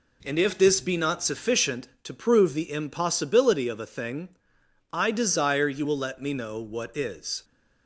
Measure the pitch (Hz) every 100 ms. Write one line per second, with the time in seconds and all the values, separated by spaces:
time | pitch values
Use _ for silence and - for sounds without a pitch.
0 | _ _ 135 151 196 - 190 185 - 175
1 | 160 175 - 143 - 247 - 123 - _
2 | - 131 233 233 180 143 151 147 151 -
3 | 170 - 147 226 269 160 120 107 107 -
4 | 117 139 180 _ _ _ _ _ _ 160
5 | 208 220 226 165 143 143 147 139 147 143
6 | 131 - 139 139 110 110 110 113 117 151
7 | 123 85 - - _ _ _ _